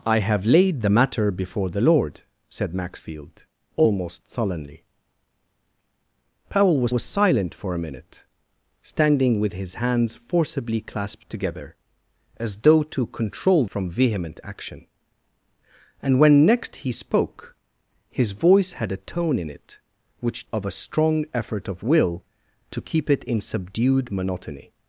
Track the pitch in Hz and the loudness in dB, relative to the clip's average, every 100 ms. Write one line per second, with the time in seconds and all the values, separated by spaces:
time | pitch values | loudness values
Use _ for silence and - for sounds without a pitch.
0 | - 110 101 107 101 160 190 143 104 107 | 2 0 2 0 4 4 4 0 2 4
1 | 131 - 104 92 90 107 92 98 131 160 | 2 0 -2 -2 -6 -4 -4 2 4 4
2 | 78 - _ _ _ - 95 90 87 - | 0 -8 _ _ _ -6 -4 -4 -6 -10
3 | - 78 73 - _ _ _ - 113 98 | -12 -12 -14 -20 _ _ _ 0 2 2
4 | 87 - _ - 104 85 71 78 _ _ | -4 -8 _ -4 -2 -4 -8 -16 _ _
5 | _ _ _ _ _ _ _ _ _ _ | _ _ _ _ _ _ _ _ _ _
6 | _ _ _ _ _ 202 196 147 123 120 | _ _ _ _ _ 2 4 4 2 0
7 | - - 202 123 90 - 95 87 82 65 | -2 0 2 2 0 -4 -4 -4 -4 -8
8 | - - _ _ _ _ _ _ - - | -16 -20 _ _ _ _ _ _ -10 0
9 | 151 143 131 107 104 90 92 - 123 123 | 2 4 2 2 0 -2 -8 -4 -2 0
10 | 117 - _ 175 156 - 117 113 - 110 | 0 -4 _ 0 0 -4 -4 -4 -4 -6
11 | 101 - _ 101 92 82 73 _ _ _ | -6 -8 _ -6 -6 -6 -14 _ _ _
12 | _ _ _ _ 117 101 151 160 147 - | _ _ _ _ -8 2 4 4 2 -4
13 | 117 - 110 - - 180 110 107 92 92 | -4 -4 -6 -2 2 2 2 -2 -4 0
14 | 127 104 82 - - - - 71 - _ | 0 0 -4 -8 -14 -14 -14 -14 -18 _
15 | _ _ _ _ _ _ _ _ _ _ | _ _ _ _ _ _ _ _ _ _
16 | 135 131 151 143 160 240 - - 127 - | 0 6 8 8 6 4 -2 -8 -6 -6
17 | - 196 87 - - _ _ _ _ _ | -2 -2 -2 -6 -20 _ _ _ _ _
18 | _ - 113 101 170 196 185 - 101 95 | _ -2 -2 2 4 4 2 -4 -6 -6
19 | - 175 170 117 80 71 - - _ _ | -6 -4 -2 -2 -2 -10 -18 -20 _ _
20 | _ _ 120 - - 110 95 - - - | _ _ -6 -6 -6 -6 -4 -6 -4 0
21 | 156 156 151 120 - 107 - 92 110 160 | 0 0 -2 -4 -4 -6 -6 -6 0 2
22 | 92 85 _ _ _ _ _ - - 160 | 2 -2 _ _ _ _ _ -10 -2 -2
23 | 151 139 - 113 - 113 92 - 127 135 | 0 -2 0 -4 -2 -6 -6 -2 2 0
24 | 127 95 92 92 - 71 - _ | 0 -4 -2 -4 -8 -12 -16 _